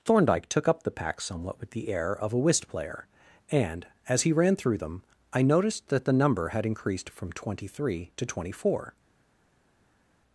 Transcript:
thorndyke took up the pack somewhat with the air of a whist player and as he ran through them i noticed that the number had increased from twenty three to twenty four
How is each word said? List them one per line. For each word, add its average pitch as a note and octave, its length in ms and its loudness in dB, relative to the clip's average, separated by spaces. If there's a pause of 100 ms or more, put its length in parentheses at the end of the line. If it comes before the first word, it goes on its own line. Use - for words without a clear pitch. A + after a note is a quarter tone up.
thorndyke D3 460 4
took - 180 2
up D#3+ 160 2
the - 80 -2
pack - 300 -6
somewhat F2+ 380 -8
with - 120 -14
the A2 180 -6
air F#2 260 -2
of G#2+ 180 -4
a B2 60 0
whist D#3 280 2
player D#2+ 400 -10 (440)
and F2 340 0 (240)
as B2 140 2
he D#3+ 100 2
ran F3 220 4
through A2+ 240 0
them E2 240 -8 (280)
i C3 100 2
noticed E3+ 480 2
that C3 160 0
the C#3+ 80 2
number C3 360 2
had A2 160 -2
increased G#2 460 -4
from F2+ 200 -10
twenty G2+ 360 -8
three F#2 500 -6
to - 80 -4
twenty F2+ 260 -8
four - 440 -4 (1400)